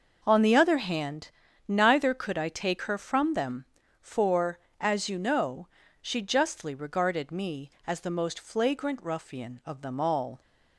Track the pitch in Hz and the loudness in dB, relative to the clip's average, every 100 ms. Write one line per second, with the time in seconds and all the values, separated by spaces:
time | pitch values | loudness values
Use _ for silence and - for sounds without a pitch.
0 | _ _ - 214 214 240 330 294 190 160 | _ _ 4 6 8 6 6 2 0 -4
1 | 143 151 - _ _ _ - 202 220 277 | -4 -6 -14 _ _ _ -4 4 6 6
2 | 269 262 - 170 160 - 190 180 - 202 | 2 -2 -6 -4 -4 -2 -2 -2 -4 -6
3 | - 262 302 277 135 123 131 _ _ _ | -2 0 0 0 -2 -6 -12 _ _ _
4 | - - 202 180 175 170 _ _ 208 208 | -8 0 2 2 0 -4 _ _ -2 -2
5 | 202 185 196 285 147 135 180 _ _ _ | -2 -4 0 0 -2 -6 -16 _ _ _
6 | - 240 196 262 311 - 156 135 147 185 | -6 -6 0 0 0 -4 -8 -8 -4 0
7 | 180 170 139 170 196 143 143 _ - 170 | 0 0 -6 -6 -6 -8 -12 _ -6 -6
8 | 185 175 170 - - 220 240 277 285 269 | -4 -2 -2 -4 -6 0 0 0 -4 -6
9 | 165 160 - 131 117 123 - 135 139 131 | -6 -8 -8 -10 -10 -12 -14 -10 -8 -2
10 | 160 151 123 123 _ _ _ | 0 0 -2 -10 _ _ _